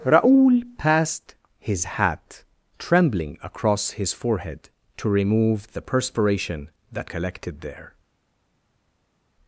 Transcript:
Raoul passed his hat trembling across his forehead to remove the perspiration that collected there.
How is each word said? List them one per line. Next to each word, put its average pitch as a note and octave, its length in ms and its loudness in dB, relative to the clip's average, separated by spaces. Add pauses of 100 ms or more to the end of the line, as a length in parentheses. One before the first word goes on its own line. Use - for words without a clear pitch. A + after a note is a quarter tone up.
Raoul B3+ 580 6 (160)
passed - 580 -2 (240)
his F#2 260 -4
hat - 580 -4 (360)
trembling G#2+ 640 0
across - 480 -2
his G2 220 -4
forehead E2 560 -6 (280)
to - 100 -4
remove G#2 680 2
the - 80 -8
perspiration G2+ 880 -2 (220)
that - 200 -10
collected F2 520 -8
there. - 340 -14 (1500)